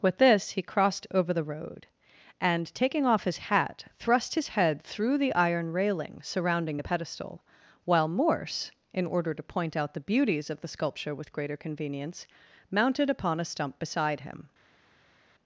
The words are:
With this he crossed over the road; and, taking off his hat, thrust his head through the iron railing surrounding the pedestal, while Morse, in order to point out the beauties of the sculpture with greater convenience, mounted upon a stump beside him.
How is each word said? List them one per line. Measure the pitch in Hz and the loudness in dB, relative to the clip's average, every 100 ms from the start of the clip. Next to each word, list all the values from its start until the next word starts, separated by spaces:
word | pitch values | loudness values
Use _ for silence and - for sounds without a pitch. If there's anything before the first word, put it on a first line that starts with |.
With | 190 - | 2 6
this | 262 208 - | 8 8 4
he | - | -6
crossed | - - 196 - - | -2 2 2 0 0
over | 190 170 | 0 2
the | 170 | 0
road; | 151 151 - - - _ _ - - _ | -2 -6 -8 -12 -18 _ _ -20 -20 _
and, | 180 170 165 | 0 0 -2
taking | - 262 311 | -2 0 2
off | 262 214 | 2 2
his | 190 - | 2 -4
hat, | - 202 - - - _ | 0 0 0 -6 -20 _
thrust | - 247 - | 2 2 2
his | 320 - | -4 -2
head | - 170 147 | 2 2 2
through | - - 226 285 | -8 -2 0 2
the | 269 | 2
iron | 180 175 170 165 | 2 2 2 -2
railing | 170 208 180 - - | 0 0 0 -4 -10
surrounding | - 190 175 170 165 147 | -6 -2 0 0 -2 -4
the | |
pedestal, | - 175 160 - - - _ _ - _ | -2 -2 -4 -8 -10 -12 _ _ -20 _
while | - 170 156 | 2 4 4
Morse, | 180 330 - 156 - - _ _ | 2 2 2 -2 -8 -10 _ _
in | - 175 | -4 0
order | 175 160 | 0 -2
to | 151 | -4
point | - - 165 | -4 -4 -2
out | 156 147 | -2 -4
the | 160 143 | -6 0
beauties | 233 262 151 - | 2 2 0 -4
of | 151 | -8
the | 165 | -8
sculpture | - 151 - 151 | -4 -4 -4 -6
with | 147 151 | -6 -6
greater | - 143 147 | -6 -6 -6
convenience, | 160 151 147 139 143 - - _ - - _ | -6 -6 -6 -4 -8 -10 -20 _ -20 -20 _
mounted | 190 247 262 277 | 2 2 4 0
upon | 277 185 160 | 2 0 0
a | |
stump | 165 - 143 - | -4 -4 -4 -4
beside | 160 170 151 147 | -6 0 0 -2
him. | 135 - - _ _ _ _ _ _ _ _ _ | -8 -14 -18 _ _ _ _ _ _ _ _ _